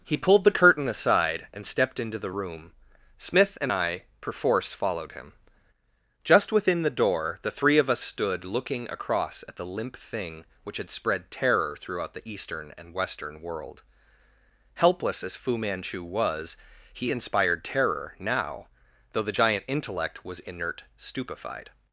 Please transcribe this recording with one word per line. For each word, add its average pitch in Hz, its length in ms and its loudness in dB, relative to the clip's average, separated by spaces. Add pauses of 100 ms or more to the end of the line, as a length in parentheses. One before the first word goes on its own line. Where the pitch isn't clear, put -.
He 151 140 -2
pulled 196 260 6
the 202 80 8
curtain 170 360 6
aside 87 640 2
and 101 120 -10
stepped - 340 0
into 110 200 -4
the 95 120 -4
room. 87 420 -6 (460)
Smith - 440 2
and 127 120 0
I 90 340 0 (160)
perforce 113 540 0
followed 85 380 -4
him. 65 220 -16 (920)
Just 190 280 8
within 185 300 2
the 156 80 2
door 92 540 2
the 107 80 -2
three 143 260 4
of 135 120 4
us 120 100 2
stood 95 440 -2
looking 120 460 -4
across - 580 -2
at - 80 -18
the 90 100 -8
limp 110 300 -6
thing 82 480 -8 (200)
which 104 140 -8
had 92 120 -8
spread 98 420 -2
terror 90 480 0
throughout 87 340 -8
the 78 140 -12
Eastern 80 500 -8
and 85 160 -18
Western 78 460 -6
world. 78 440 -10 (920)
Helpless 170 500 2
as 92 120 -6
Fu 120 220 -2
Manchu 95 460 -4
was, 85 540 -2 (340)
he - 200 -4
inspired 95 520 0
terror 85 560 -2
now, 90 480 -4 (440)
though 113 100 0
the 104 100 -2
giant 107 380 2
intellect 98 580 -4
was 90 140 -8
inert 85 440 -8 (140)
stupefied. - 720 -10 (220)